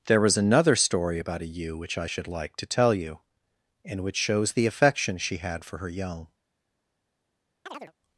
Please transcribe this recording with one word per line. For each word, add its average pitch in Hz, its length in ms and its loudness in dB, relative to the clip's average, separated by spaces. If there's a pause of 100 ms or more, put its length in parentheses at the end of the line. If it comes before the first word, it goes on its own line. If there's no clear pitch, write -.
There 110 140 6
was 107 160 4
another 120 380 6
story 87 440 0
about 85 240 -6
a 82 40 -8
ewe 82 320 -8
which 82 200 -8
I 85 100 -4
should - 220 -8
like 82 300 -8
to - 80 -10
tell 120 280 4
you, 80 260 -6 (640)
and 98 200 -6
which 95 120 -4
shows 107 360 2
the 117 160 2
affection 110 520 2
she 92 200 -6
had 82 260 -6
for - 140 -12
her 92 100 -8
young. 87 400 -6 (1900)